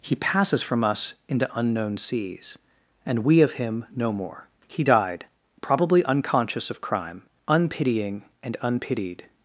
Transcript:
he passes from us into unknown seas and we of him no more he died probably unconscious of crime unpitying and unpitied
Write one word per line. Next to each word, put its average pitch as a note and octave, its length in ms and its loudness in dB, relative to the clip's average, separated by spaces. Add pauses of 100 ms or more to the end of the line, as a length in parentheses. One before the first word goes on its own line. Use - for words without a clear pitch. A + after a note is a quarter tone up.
he - 140 -2
passes - 480 0
from A#2 200 0
us G#2+ 300 -2 (140)
into C3 280 0
unknown A2+ 420 0
seas G2 600 -6 (480)
and A#2+ 140 0
we D#3 220 6
of C#3+ 120 6
him A#2 400 -6
no A#2 180 -2
more F#2+ 360 -8 (200)
he - 160 -4
died G#2+ 440 2 (360)
probably E3+ 420 4
unconscious C3 680 0
of A2+ 100 -8
crime F2+ 440 -6 (240)
unpitying B2 720 0 (220)
and A#2+ 180 -6
unpitied A#2+ 640 -4 (180)